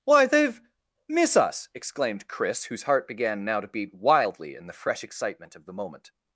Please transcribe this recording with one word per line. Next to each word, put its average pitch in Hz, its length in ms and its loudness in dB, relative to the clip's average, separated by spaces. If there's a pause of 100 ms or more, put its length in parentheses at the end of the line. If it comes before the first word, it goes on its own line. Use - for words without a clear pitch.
"Why, 277 220 6
they've 294 360 2 (460)
miss 320 300 2
us," - 380 2
exclaimed 120 520 -6
Chris, - 380 -4
whose - 180 -10
heart 139 240 0
began 107 380 -4
now 107 160 -2
to 104 60 -12
beat 101 260 -8
wildly 98 600 0
in 85 120 -16
the 87 60 -16
fresh - 300 -6
excitement - 520 -10
of 82 100 -20
the 92 80 -16
moment. 92 380 -12 (240)